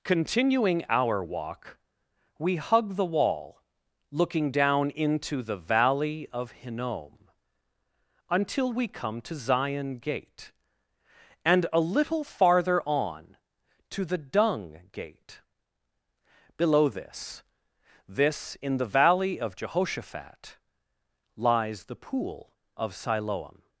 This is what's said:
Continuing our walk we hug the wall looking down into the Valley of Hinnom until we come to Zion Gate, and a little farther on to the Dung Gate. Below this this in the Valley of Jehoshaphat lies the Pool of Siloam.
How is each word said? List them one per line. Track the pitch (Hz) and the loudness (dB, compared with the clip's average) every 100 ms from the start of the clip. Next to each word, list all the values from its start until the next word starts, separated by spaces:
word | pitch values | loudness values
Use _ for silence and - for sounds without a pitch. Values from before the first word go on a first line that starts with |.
Continuing | - 175 165 233 262 262 208 170 - | 0 0 2 2 2 2 2 0 0
our | 120 120 104 | 2 2 0
walk | 85 85 78 82 - - _ _ _ _ _ _ | -2 -6 -6 -10 -16 -20 _ _ _ _ _ _
we | 165 | -2
hug | 170 - 226 214 | -2 2 2 2
the | 190 | -2
wall | 180 160 113 78 73 - _ _ _ _ _ | 0 2 2 0 -10 -18 _ _ _ _ _
looking | 143 170 170 147 | -2 0 0 0
down | 139 143 143 143 | 2 4 4 0
into | 147 151 151 - 139 | 0 0 0 -2 -4
the | 113 | -4
Valley | 98 80 113 123 139 151 156 - | -6 2 4 4 2 -2 -6 -8
of | 123 123 | -8 -8
Hinnom | - 127 113 123 95 73 - 92 _ _ _ _ _ _ _ _ _ _ | -10 -10 -6 -4 -6 -10 -20 _ _ _ _ _ _ _ _ _ _ _
until | 185 202 - 254 | -2 0 0 0
we | 233 240 | 0 -4
come | - 113 113 | -4 -6 -6
to | - | -8
Zion | 156 117 127 139 143 139 127 | -8 0 0 2 -4 -6 -6
Gate, | 151 123 - - - _ _ _ _ _ _ _ - _ | -6 -6 -10 -20 -20 _ _ _ _ _ _ _ -20 _
and | 160 180 165 | 2 2 4
a | 165 | 2
little | 165 220 294 320 | 2 0 0 -2
farther | 294 - 180 180 175 180 | -6 2 4 4 4 -2
on | 147 147 98 78 80 95 _ _ _ _ _ | 0 -2 -2 -6 -16 -20 _ _ _ _ _
to | - | -8
the | 170 170 | -4 -6
Dung | 135 196 220 131 85 78 90 | 0 2 2 0 -8 -16 -14
Gate. | - 82 - - - _ _ _ _ _ _ _ _ _ _ _ - | -12 -12 -14 -20 -20 _ _ _ _ _ _ _ _ _ _ _ 0
Below | 170 151 147 | 4 6 4
this | 95 - - - - _ _ _ _ _ _ - | 0 -12 -14 -14 -16 _ _ _ _ _ _ -10
this | 101 147 - - - | 2 2 2 -12 -8
in | 139 135 | -2 -2
the | 117 | 2
Valley | 135 156 180 190 135 | 6 6 4 0 -2
of | 117 | -6
Jehoshaphat | - 107 175 190 - - 78 73 - - - _ _ _ _ _ _ _ | -6 -4 -2 -2 -4 -8 -14 -14 -20 -20 -20 _ _ _ _ _ _ _
lies | - 120 117 110 107 | 0 2 2 0 -8
the | - | -12
Pool | 123 - 269 147 - - _ _ | -16 -8 -6 -4 -8 -16 _ _
of | - 110 | -6 -6
Siloam. | 95 - 110 107 95 73 - _ _ | -4 -2 -2 0 -4 -6 -16 _ _